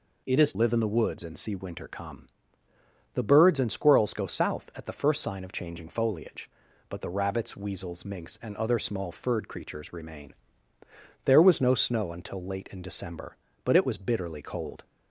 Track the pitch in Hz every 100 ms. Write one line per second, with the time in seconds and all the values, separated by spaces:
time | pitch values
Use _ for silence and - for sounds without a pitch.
0 | _ _ - 131 147 98 117 117 110 110
1 | 104 80 85 80 - 95 92 80 71 -
2 | 82 67 65 _ _ _ _ _ _ _
3 | _ - 107 143 180 139 120 - 151 135
4 | 107 - 98 - 190 147 - - - -
5 | 143 147 110 95 92 - 85 82 80 -
6 | 113 85 - - - _ _ _ _ 101
7 | 90 95 101 110 113 - 101 95 92 87
8 | 101 95 82 - 113 104 113 120 - 101
9 | 92 - 127 117 - - 78 76 76 85
10 | 80 76 71 - _ _ _ _ - -
11 | - _ - 135 185 - 127 131 - 120
12 | 90 87 - 98 92 95 - 92 90 -
13 | 90 82 - - _ _ - 156 135 104
14 | - 113 85 78 - 90 78 - _ _
15 | _